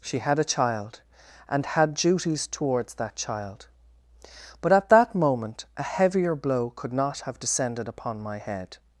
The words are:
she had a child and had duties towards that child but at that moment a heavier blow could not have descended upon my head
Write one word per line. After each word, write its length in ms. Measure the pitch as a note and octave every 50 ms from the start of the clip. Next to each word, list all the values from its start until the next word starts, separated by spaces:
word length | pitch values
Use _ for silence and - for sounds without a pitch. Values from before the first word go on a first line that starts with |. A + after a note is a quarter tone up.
she 180 | - - - B2+
had 200 | - D3 C#3+ D3+
a 40 | D3+
child 580 | - - - C3 A#2+ A2+ G#2+ G#2 A2 - - _ _ _ _ - - - - -
and 180 | - C#3+ C#3+ C#3
had 280 | - - E3 D#3 D#3 D3
duties 540 | - - E3+ F#3+ F3 - E3+ D#3 D3 -
towards 480 | - - - D3+ C#3 B2+ B2 A#2 - -
that 200 | - A#2 G#2 _
child 520 | - - - A2+ G#2+ G2+ G2 G2 - - _ _ _ _ _ _ _ _ _ - _ - - - - - - - -
but 120 | - E3 F#3+
at 160 | G3 G3 -
that 260 | A3 A3+ A#3+ - -
moment 500 | F#3 D#3+ C#3+ C3 A#2 A2 G#2+ A2+ - - _ _
a 60 | - C#3
heavier 520 | - - - F#3+ F#3 F#3 G3 F3+ F3 D#3+
blow 360 | C#3 - C#3 C3 B2 A#2+ A#2+
could 220 | _ - - A#2+ B2
not 280 | C3 C3+ C#3+ C#3 -
have 180 | - C3+ A#2+ -
descended 480 | - B2 - - C3+ A#2+ A#2 A#2+ A2+
upon 340 | A#2 A2 - - B2 A2 G#2+
my 160 | G#2+ G#2+ G#2
head 400 | G#2 - - G#2 F#2+ F#2 - - - _ _ _ _